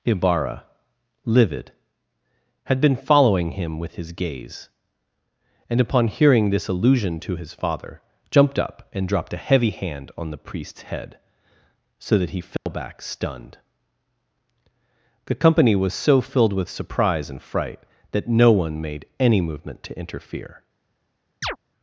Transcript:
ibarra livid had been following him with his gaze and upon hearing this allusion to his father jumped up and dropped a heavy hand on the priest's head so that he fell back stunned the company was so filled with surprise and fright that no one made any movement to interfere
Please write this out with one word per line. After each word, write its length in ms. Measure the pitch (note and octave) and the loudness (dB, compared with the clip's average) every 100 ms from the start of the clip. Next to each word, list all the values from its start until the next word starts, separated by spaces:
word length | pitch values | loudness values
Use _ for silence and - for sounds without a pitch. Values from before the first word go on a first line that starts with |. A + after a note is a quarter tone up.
ibarra 600 | - G2 F#2 E2+ C2 A#1 _ _ _ _ _ _ | 0 0 2 2 -2 -6 _ _ _ _ _ _
livid 480 | A#2 A#2 G2+ C2+ - _ _ _ _ _ _ _ _ _ | 2 4 4 0 -10 _ _ _ _ _ _ _ _ _
had 180 | - C3 | -2 2
been 140 | C#3+ | 2
following 560 | B2+ - C#3+ B2+ F#2+ E2+ | 2 2 4 6 4 0
him 260 | F#2+ E2 D#2+ | -4 -6 -6
with 180 | E2 | -8
his 160 | - E2+ | -8 -12
gaze 560 | E2 F2 C2+ A#1 - - _ _ _ _ _ _ _ _ _ _ | -6 -6 -6 -12 -18 -20 _ _ _ _ _ _ _ _ _ _
and 100 | A#2+ | -2
upon 280 | A#2+ C3 A#2 | 2 2 0
hearing 420 | - D3+ B2 G#2 | 4 4 6 2
this 180 | F#2+ - | 0 -2
allusion 520 | F#2 A#2 C3+ G2+ E2 | 0 2 2 0 -4
to 160 | - | -6
his 180 | E2+ E2 | -8 -8
father 480 | - F2 D#2 - E2 _ _ _ | -6 -4 -4 -8 -18 _ _ _
jumped 260 | C#3+ C#3+ - | 2 2 0
up 300 | - - - | -6 -8 -10
and 160 | G2 F#2 | -6 -2
dropped 260 | F#2+ - | -2 -4
a 100 | F#2 | -10
heavy 260 | - C3+ A#2 | 0 2 2
hand 420 | - F2+ C#2+ C2+ - | -2 -8 -8 -12 -10
on 140 | E2 | -8
the 60 | D2+ | -10
priest's 460 | - F2 - - | -10 -10 -10 -16
head 340 | - D2+ G1+ - _ _ _ _ _ _ _ _ | -10 -10 -10 -18 _ _ _ _ _ _ _ _
so 200 | - G#2 | 0 2
that 140 | F2 | 2
he 100 | F2 | -4
fell 280 | - - F2 | -8 -8 -8
back 320 | D#2+ B1+ - | -8 -12 -14
stunned 560 | - - D#2+ C2 A1+ - _ _ _ _ _ _ _ _ _ _ _ _ _ _ _ _ | -16 -6 -6 -6 -16 -20 _ _ _ _ _ _ _ _ _ _ _ _ _ _ _ _
the 100 | - | -8
company 400 | B2 E3 E3 B2 G2 | 2 2 4 4 4
was 160 | F#2+ | 0
so 260 | - - C3+ | 0 2 2
filled 320 | - C3 A2 | 2 0 2
with 180 | F#2+ F2+ | 0 -4
surprise 600 | - F2+ - G#2 E2 D2+ | -8 -8 -2 0 0 -4
and 120 | C#2 | -12
fright 380 | - F#2 C#2 - _ _ _ | -6 -4 -4 -10 _ _ _
that 160 | G#2 A#2+ | -6 0
no 240 | A#2 A#2+ | 4 6
one 300 | G#2 D#2+ D#2 | 6 0 -4
made 240 | D#2+ D2+ - _ | -6 -8 -12 _
any 220 | B2 G#2 | 2 2
movement 420 | E2+ D2+ D2+ B1 | 0 -6 -10 -14
to 140 | - - | -14 -12
interfere 680 | F2 D2+ - C#2+ G1+ - _ _ _ _ _ _ _ _ - - _ _ | -10 -10 -10 -12 -10 -20 _ _ _ _ _ _ _ _ -12 -12 _ _